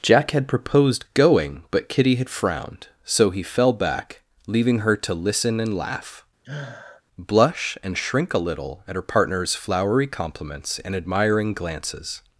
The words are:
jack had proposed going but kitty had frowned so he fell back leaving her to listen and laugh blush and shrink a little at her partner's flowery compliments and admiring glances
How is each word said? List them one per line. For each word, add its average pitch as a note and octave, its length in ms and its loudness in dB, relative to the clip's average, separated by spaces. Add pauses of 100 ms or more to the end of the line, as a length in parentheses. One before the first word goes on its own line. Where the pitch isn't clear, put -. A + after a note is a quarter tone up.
jack - 300 6
had C#3 160 0
proposed C#3 640 2
going E2 560 4
but - 180 -2
kitty B2+ 280 2
had B2 140 -4
frowned - 580 -4 (180)
so G#2+ 240 4
he F#2 140 -4
fell B2 280 2
back G2 500 -4 (260)
leaving A#2 320 2
her G#2+ 180 2
to - 160 -6
listen G#2 460 0
and A2 180 -2
laugh - 480 -8 (920)
blush A2 640 2
and F#2 140 -6
shrink - 380 -2
a A2+ 40 2
little D2+ 480 -6
at F#2 100 -10
her F2+ 60 -4
partner's F2+ 520 0
flowery G2+ 520 0
compliments D2+ 760 -8
and G2 140 -8
admiring G#2 600 0
glances - 680 -8 (180)